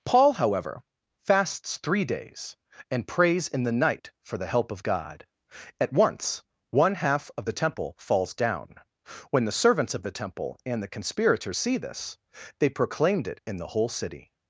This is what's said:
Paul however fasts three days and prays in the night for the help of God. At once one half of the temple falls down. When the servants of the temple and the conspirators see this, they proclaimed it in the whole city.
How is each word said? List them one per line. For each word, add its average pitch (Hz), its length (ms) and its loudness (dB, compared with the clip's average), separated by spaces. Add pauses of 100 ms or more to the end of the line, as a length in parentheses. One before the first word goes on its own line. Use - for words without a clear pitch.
Paul 269 280 6
however 98 520 -2 (360)
fasts - 580 0
three 185 280 0
days - 500 -8 (340)
and 123 180 -2
prays 175 400 2
in 135 140 -2
the 123 100 0
night 123 380 0 (140)
for - 160 -8
the 92 100 -6
help 120 220 0
of 98 100 -6
God. 82 460 -4 (520)
At 127 140 0
once - 480 2 (300)
one 170 240 4
half 147 420 0
of 107 80 -8
the 110 80 -2
temple 104 460 -4
falls 95 380 0
down. 95 400 -4 (560)
When 127 140 4
the 104 120 -2
servants 175 380 2
of 104 80 -6
the 101 80 -6
temple 82 560 -8
and 120 160 -2
the 101 120 -10
conspirators 110 600 0
see 247 220 -2
this, - 400 -10 (420)
they 147 80 4
proclaimed 147 580 0
it - 220 -8
in 104 80 -6
the 82 160 -8
whole 113 160 2
city. - 460 -8 (160)